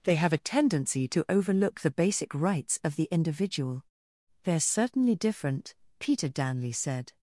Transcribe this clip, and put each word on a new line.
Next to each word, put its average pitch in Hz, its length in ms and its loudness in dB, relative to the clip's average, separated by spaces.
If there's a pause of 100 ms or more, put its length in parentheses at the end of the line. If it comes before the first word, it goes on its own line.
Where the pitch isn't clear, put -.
They 175 120 4
have 160 180 4
a 151 60 0
tendency 160 680 0
to 165 200 0
overlook 190 520 2
the 151 100 0
basic 170 420 0
rights 156 500 -2
of 147 120 -2
the 160 160 0
individual." 156 720 -2 (640)
"They're 170 220 2
certainly 240 480 2
different," 151 600 -4 (240)
Peter - 280 0
Danley 131 440 -2
said. 127 420 -4 (220)